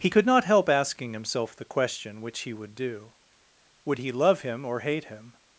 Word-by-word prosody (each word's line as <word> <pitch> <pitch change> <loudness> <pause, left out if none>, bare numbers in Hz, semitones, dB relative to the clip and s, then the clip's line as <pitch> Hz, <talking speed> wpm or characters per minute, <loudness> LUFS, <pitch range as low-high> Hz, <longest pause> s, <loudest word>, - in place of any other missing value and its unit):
He 185 - +3
could 210 +4 +5
not 255 -1 +6
help 200 -6 +5
asking 140 -4 +1
himself 110 +1 -4
the - - -14
question 110 -4 -3
which 115 0 -7
he 120 - -7
would 105 -1 -13
do. 115 -3 -8 0.7
Would 140 -3 -1
he 130 0 -5
love 180 +9 +5
him 125 0 -7
or 120 -1 -4
hate 150 +3 -2
him? 110 +2 -18
125 Hz, 205 wpm, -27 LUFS, 115-150 Hz, 0.7 s, not